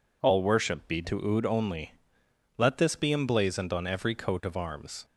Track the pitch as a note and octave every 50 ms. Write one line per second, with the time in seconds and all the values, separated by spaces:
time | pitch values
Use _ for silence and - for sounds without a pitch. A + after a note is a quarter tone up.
0 | _ _ _ _ - C3+ F#2+ F#2+ F#2 G2+ A2 A2+ - - E2+ C#2+ - - E2 E2
1 | E2 - G2+ G2 G2+ G#2 G#2 A2 A2+ F#2+ A2 A2+ A2 G2+ F2 D#2+ D2+ - _ _
2 | _ _ _ _ _ _ _ _ _ _ _ - A2+ C3 - - E3+ D#3 - -
3 | D#3 D3 D3 D3 C#3 B2 B2 A2+ G2+ F#2+ F2+ - F#2 E2+ F2+ F2 F2 F2 F#2+ F#2
4 | - A#2 - - - - F#2+ F2+ - F#2+ E2 F#2+ F2 E2 D2+ C#2+ - - - -
5 | - _ _